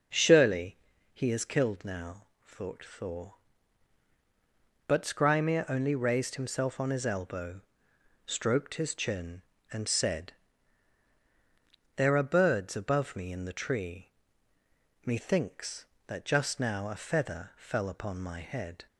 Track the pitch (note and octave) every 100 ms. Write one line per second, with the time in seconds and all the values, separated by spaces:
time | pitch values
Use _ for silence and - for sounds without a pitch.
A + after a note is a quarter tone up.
0 | _ - - D#3+ B2 F2+ F2+ - _ _
1 | _ - B2+ A2+ - D3+ B2 F#2+ G#2 F2+
2 | E2+ G2+ - _ _ - F#2+ - - -
3 | G2+ E2+ F2+ - _ _ _ _ _ _
4 | _ _ _ _ _ _ _ _ - D3
5 | - - D3 D3+ D#3 D#3+ - C3 C3+ C#3+
6 | A#2+ B2 B2+ - C3 - C3 - C3+ C3
7 | B2 F#2+ F2+ F2+ F2 F#2+ _ _ _ _
8 | _ _ - - A#2 C3 C#3+ - D#3 -
9 | - F#2+ E2+ F2 _ _ _ A2 G#2 -
10 | A2 D#2+ E2+ _ _ _ _ _ _ _
11 | _ _ _ _ _ _ _ _ _ -
12 | C3+ C#3+ C#3 F3 F#3 A2 F#2 A2 F#2+ C#3+
13 | C3 G2+ F2+ F2+ F2+ - - B2 F2+ F2+
14 | - _ _ _ _ _ _ _ _ _
15 | - A#2 - F#3+ G#2 - - - - _
16 | - F#2+ - D3 C3 - A#2+ G2+ G#2 G#2+
17 | - D#3+ - E2+ G2 - - A#2 G2 F2+
18 | G#2+ F#2 F#2 E2+ E2+ C3 F2 F2+ -